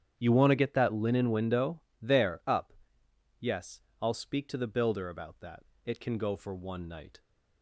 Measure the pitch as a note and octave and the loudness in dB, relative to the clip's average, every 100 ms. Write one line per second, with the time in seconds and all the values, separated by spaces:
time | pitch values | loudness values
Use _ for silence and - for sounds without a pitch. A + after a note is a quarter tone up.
0 | _ _ A#2+ A#2+ C#3 C#3 C3+ C#3 A#2 G#2+ | _ _ 4 6 6 6 2 2 2 2
1 | A2+ B2+ B2 A2 A2+ A#2+ C#3 E3 _ _ | 0 2 2 2 2 0 0 -6 _ _
2 | A2+ C3+ G2 E2 - G#2+ - - _ _ | 2 4 2 -2 -2 -2 -4 -20 _ _
3 | _ _ _ _ A#2+ F#2+ - - _ _ | _ _ _ _ -4 -4 -8 -20 _ _
4 | A2+ A2+ - C#3 C#3 C3 A#2+ A#2+ A#2 G2+ | -4 -4 -6 -6 -6 -6 -4 0 0 0
5 | F2+ E2+ D#2+ - F2 - _ _ A#2 A#2 | -6 -8 -14 -14 -16 -16 _ _ -10 -8
6 | - A2+ G#2 G2 G#2 F#2 F#2 F2+ E2+ D#2+ | -6 -4 -4 -4 -8 -10 -8 -8 -10 -12
7 | C#2+ - _ _ _ _ | -16 -20 _ _ _ _